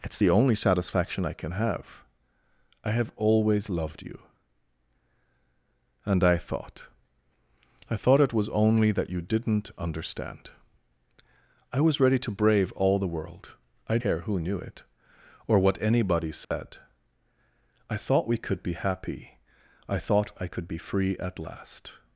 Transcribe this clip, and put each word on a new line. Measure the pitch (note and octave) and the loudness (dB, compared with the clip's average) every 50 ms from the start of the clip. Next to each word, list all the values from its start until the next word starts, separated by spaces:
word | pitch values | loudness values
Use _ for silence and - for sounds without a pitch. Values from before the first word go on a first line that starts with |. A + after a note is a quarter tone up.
| - | -6
It's | - - | -6 -2
the | - G#2 F2+ | 2 2 4
only | E2+ G2+ C3+ C3+ A2+ | 4 4 4 4 2
satisfaction | - - G#2 F#2 F2+ F2 - - F#2+ E2+ - - - F2+ | 2 2 2 2 2 0 -2 -2 -2 -2 -2 -4 -4 -4
I | D#2 D#2+ | -4 -6
can | - - D#2+ | -8 -8 -6
have. | F2 G2+ A2 A2+ F2 - - - - - - _ _ _ _ _ _ _ _ _ _ _ _ _ _ _ - | -4 -2 -2 -2 -4 -6 -8 -14 -20 -20 -20 _ _ _ _ _ _ _ _ _ _ _ _ _ _ _ -6
I | G#2+ | -2
have | A2 A#2+ A#2 - _ | -2 -2 -2 -4 _
always | - G#2+ G#2+ A2 A2 G#2+ G#2+ G#2+ G#2 G2+ | 0 2 4 4 4 4 2 2 0 0
loved | - F#2 E2+ D#2 D2+ D2+ - | -2 -2 -2 -4 -4 -8 -12
you! | - - - - - _ _ _ _ _ _ _ _ _ _ _ _ _ _ _ _ _ _ _ _ _ _ _ _ _ _ _ _ _ _ _ _ _ _ _ _ | -14 -14 -14 -16 -18 _ _ _ _ _ _ _ _ _ _ _ _ _ _ _ _ _ _ _ _ _ _ _ _ _ _ _ _ _ _ _ _ _ _ _ _
And | G#2 G2 F#2 F2 | 2 2 4 6
I | F2+ F2 | 4 4
thought, | E2 - - - - - - _ - - - _ _ _ _ _ _ _ _ _ _ _ _ _ _ _ _ _ _ - - | 2 0 -4 -6 -6 -6 -10 _ -18 -20 -20 _ _ _ _ _ _ _ _ _ _ _ _ _ _ _ _ _ _ -8 -6
I | A#2 | -6
thought | G2 - B2+ C3+ C#3+ | 0 4 4 4 4
it | C#3+ B2+ A#2 | 4 2 2
was | A2 G#2 - | 0 0 0
only | - G#2+ G#2+ A2 A2+ A2+ A2 G#2+ | 0 2 4 4 4 4 4 2
that | G2+ F#2+ E2+ - | 2 0 -2 -2
you | F2+ F2 | -4 -6
didn't | E2+ - A2 A2+ A#2 A2+ G#2+ G#2 G#2 - - | -2 -2 -2 -2 0 0 0 0 -2 -6 -10
understand. | - E2+ E2 D#2 D#2+ - - - - C2+ - - - _ - - _ _ _ _ _ _ _ _ _ _ _ _ - _ _ _ _ _ _ _ _ _ _ | -6 -6 -4 -4 -4 -6 -6 -6 -6 -8 -10 -12 -14 _ -20 -20 _ _ _ _ _ _ _ _ _ _ _ _ -20 _ _ _ _ _ _ _ _ _ _
I | - C3 | -2 2
was | D3+ E3 C#3+ - | 2 2 4 4
ready | C3+ C3 C3+ B2 | 4 4 4 2
to | - - | 0 -4
brave | G2+ - G#2+ G#2+ G#2+ G#2 F#2+ F2+ - | -2 2 4 4 6 4 2 0 0
all | - G2 F#2+ G2 | 0 2 2 2
the | G2 G2 F2+ E2 | 2 0 -2 -4
world, | D#2+ D#2+ - E2+ F#2 - - - _ _ _ _ _ _ | -4 -6 -8 -14 -16 -18 -20 -20 _ _ _ _ _ _
I | - A2+ A#2+ | -2 -2 0
care | - G#2+ E2+ E2 | 0 0 -2 -2
who | E2+ - G#2 F2+ | -2 -2 -2 -2
knew | D#2+ F2 G2+ F2 | -2 -2 -4 -4
it, | - - _ - - _ _ _ _ _ _ _ - - - _ - - | -6 -10 _ -18 -20 _ _ _ _ _ _ _ -20 -20 -20 _ 0 2
or | A2+ G2 | 4 6
what | F#2+ F#2+ F#2+ - | 6 4 2 2
anybody | - A2 A#2 A#2+ A2 F2+ F2 E2 E2 D#2+ | 0 2 2 2 2 2 2 0 0 -2
said. | D#2 - - _ E2+ D2 - - - - - _ _ _ _ _ _ _ _ _ _ _ _ _ _ _ _ _ _ _ _ - | -6 -6 -6 _ -6 -6 -6 -12 -18 -20 -20 _ _ _ _ _ _ _ _ _ _ _ _ _ _ _ _ _ _ _ _ -8
I | A2 | -8
thought | G2+ - - C3+ D#3 - G#2+ | -6 -2 0 0 0 2 0
we | A#2+ | -2
could | A2+ - - F#2+ F2 | -2 -2 -4 -6 -4
be | - F#2 E2 | -2 -6 -6
happy, | - - G2 F#2 - - - D2 - - - _ _ _ _ _ _ _ _ _ _ _ - | -2 -2 -4 -2 -2 -6 -8 -8 -8 -12 -20 _ _ _ _ _ _ _ _ _ _ _ -4
I | G2+ F#2+ | -4 -4
thought | - - G#2 G#2 G#2 - - - | 0 0 0 0 0 -2 -6 -8
I | F#2 | -8
could | F2 - - E2+ - | -6 -6 -8 -8 -6
be | E2 D#2+ | -8 -10
free | - - - G2 G2 F#2+ G2 - | -8 -4 -2 0 0 0 -2 -2
at | E2+ F2+ - - | -6 -8 -8 -8
last. | D#2+ D#2+ D2+ - - - - - _ - - - _ _ _ | -10 -10 -12 -14 -14 -14 -14 -14 _ -16 -20 -20 _ _ _